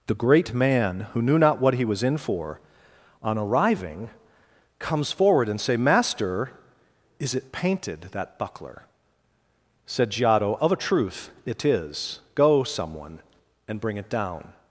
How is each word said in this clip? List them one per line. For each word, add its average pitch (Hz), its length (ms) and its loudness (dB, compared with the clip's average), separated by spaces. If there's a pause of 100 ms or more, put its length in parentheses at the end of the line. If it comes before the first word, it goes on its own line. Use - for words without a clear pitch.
The 110 80 0
great 135 380 2
man, 123 600 0
who 117 80 -2
knew 131 180 2
not 151 220 4
what 131 140 4
he 123 100 -2
was 107 180 -2
in 139 140 0
for, 85 420 -6 (640)
on 110 160 -2
arriving, 107 720 -2 (720)
comes 151 320 2
forward 175 360 6
and 107 140 -2
say, 123 160 2
'Master, 120 760 2 (680)
is 135 160 -6
it - 160 -6
painted, 95 600 -4
that - 260 -8
buckler?' - 460 -10 (1000)
Said 117 240 0
Giotto, 107 500 2
'Of 165 120 2
a - 40 0
truth, - 540 -2 (140)
it 120 200 -8
is; 85 560 -4 (140)
go, 147 280 4
someone, 78 580 -10 (460)
and 107 140 -8
bring 107 160 -4
it 101 140 -10
down.' 90 420 -6 (180)